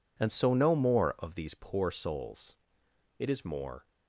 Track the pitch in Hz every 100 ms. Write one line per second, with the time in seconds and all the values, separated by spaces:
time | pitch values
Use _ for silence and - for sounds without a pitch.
0 | _ _ 110 - 127 127 151 160 127 120
1 | 78 - 82 82 76 - - 98 90 -
2 | 87 76 58 - - - _ _ _ _
3 | _ _ 123 135 90 73 67 62 _ _